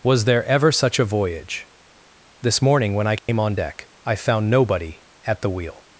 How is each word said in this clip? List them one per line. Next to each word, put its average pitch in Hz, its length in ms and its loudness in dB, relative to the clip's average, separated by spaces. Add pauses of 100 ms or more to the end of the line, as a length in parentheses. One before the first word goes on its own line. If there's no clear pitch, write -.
Was 123 220 2
there 120 200 2
ever 143 260 4
such 131 260 0
a 127 80 2
voyage! 95 640 -4 (720)
This 120 180 0
morning, 127 360 2
when 104 100 0
I 107 100 0
came 110 280 -2
on 107 160 0
deck, 87 340 -6 (160)
I 113 100 -2
found 107 360 0
nobody 98 540 0 (220)
at 110 140 -2
the 107 80 -4
wheel. 90 380 -8 (140)